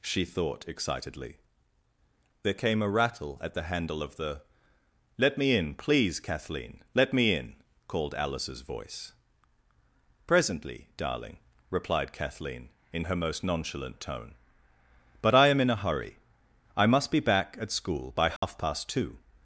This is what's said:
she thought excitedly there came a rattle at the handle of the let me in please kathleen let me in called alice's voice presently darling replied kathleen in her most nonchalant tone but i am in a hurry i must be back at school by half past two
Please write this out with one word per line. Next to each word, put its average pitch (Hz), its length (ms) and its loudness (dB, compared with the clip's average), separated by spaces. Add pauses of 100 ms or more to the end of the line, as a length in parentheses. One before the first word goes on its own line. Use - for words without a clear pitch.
she - 240 -2
thought 80 420 -4
excitedly 65 680 -8 (1040)
there 101 140 0
came 110 260 0
a 104 80 0
rattle 101 500 -2
at 82 140 -6
the 82 160 -6
handle 82 320 -2
of 73 140 -6
the 76 260 -6 (800)
let 139 180 2
me 135 180 2
in 78 200 0
please 127 440 2
kathleen 71 640 -8 (120)
let 127 180 4
me 117 220 4
in 64 220 -6 (300)
called 76 280 -4
alice's 67 460 -4
voice - 520 -12 (1120)
presently 87 600 2 (100)
darling 60 400 -4 (320)
replied 80 440 0
kathleen 67 560 -8 (220)
in 85 120 -2
her 92 120 0
most 82 280 -2
nonchalant 78 560 -4
tone 58 340 -10 (880)
but 110 140 6
i 139 140 10
am 139 120 4
in 127 80 4
a 120 60 2
hurry 80 420 -2 (580)
i 104 120 6
must 131 240 4
be 160 80 4
back - 400 2
at 107 100 -6
school 67 400 -4
by 80 200 2
half - 280 -4
past - 320 -4
two - 300 -4 (260)